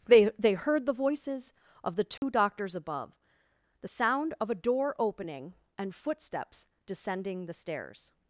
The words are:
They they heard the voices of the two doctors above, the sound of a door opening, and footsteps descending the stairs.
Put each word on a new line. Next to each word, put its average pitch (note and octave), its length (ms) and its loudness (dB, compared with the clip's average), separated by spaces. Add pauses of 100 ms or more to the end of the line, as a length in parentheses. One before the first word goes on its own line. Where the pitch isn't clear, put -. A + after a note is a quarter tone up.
They A3 320 10
they G#3+ 160 4
heard D4 320 2
the C4+ 80 2
voices C4+ 600 -2 (300)
of F3 120 -2
the G3+ 80 0
two - 260 -4
doctors G3+ 460 0
above, D3 380 -6 (680)
the B3+ 60 -10
sound C4+ 540 0
of G#3+ 100 -2
a A#3 40 0
door B3+ 440 0
opening, E3+ 560 -4 (240)
and G3 160 -6
footsteps - 760 -6 (180)
descending F#3 600 -6
the E3 80 -10
stairs. B2+ 580 -8 (180)